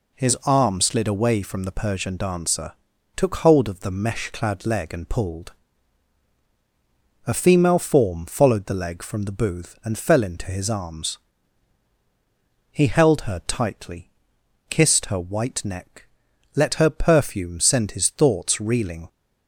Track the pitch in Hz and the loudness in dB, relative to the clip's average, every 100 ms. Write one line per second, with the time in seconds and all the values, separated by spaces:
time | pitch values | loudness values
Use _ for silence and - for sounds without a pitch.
0 | _ _ 127 - - 135 120 92 - 120 | _ _ -2 0 2 2 2 0 -2 -2
1 | 107 101 117 110 95 98 92 - 107 95 | -2 0 0 0 -2 -8 -6 -4 -4 -4
2 | 95 92 98 87 80 - 76 _ _ _ | -6 -6 -6 -6 -4 -6 -6 _ _ _
3 | _ - 185 - 165 151 101 90 98 95 | _ -4 -4 2 6 6 4 -6 -6 -4
4 | 113 - - - 110 98 113 110 82 87 | -4 -4 -10 -6 -4 -4 -4 -4 -4 -10
5 | 85 - 95 82 87 _ _ _ _ _ | -4 -2 -2 -6 -16 _ _ _ _ _
6 | _ _ _ _ _ _ _ _ _ _ | _ _ _ _ _ _ _ _ _ _
7 | _ _ - 113 180 180 180 175 - 147 | _ _ -6 2 4 6 6 2 4 4
8 | 104 85 85 - 143 110 95 95 87 87 | 4 -2 -10 4 4 4 -2 -6 -6 -8
9 | - 107 101 98 113 87 85 - 110 110 | -8 -6 -6 -2 -2 -4 -14 -10 -6 -4
10 | - 156 98 85 - 95 98 107 85 80 | 4 4 2 -6 -8 -6 -4 -4 -6 -8
11 | 78 - _ _ _ _ _ _ _ _ | -10 -10 _ _ _ _ _ _ _ _
12 | _ _ _ _ _ _ _ - 147 - | _ _ _ _ _ _ _ 0 2 6
13 | 160 151 - 87 - - 113 - - 87 | 4 4 0 -6 -6 -4 -4 -4 -14 -14
14 | - _ _ _ _ _ _ - 156 - | -16 _ _ _ _ _ _ 2 4 2
15 | - 95 87 104 123 - 104 90 - - | 0 -6 -4 -6 -6 -6 -8 -10 -12 -20
16 | _ _ _ _ _ - 156 - 160 - | _ _ _ _ _ -2 0 2 2 4
17 | - 160 - 101 87 87 - 131 104 98 | 4 4 4 -6 -8 0 2 2 -2 -2
18 | - - 147 92 - - 107 120 95 82 | -4 2 2 2 -4 -4 -2 -2 -2 -8
19 | 85 _ _ _ | -14 _ _ _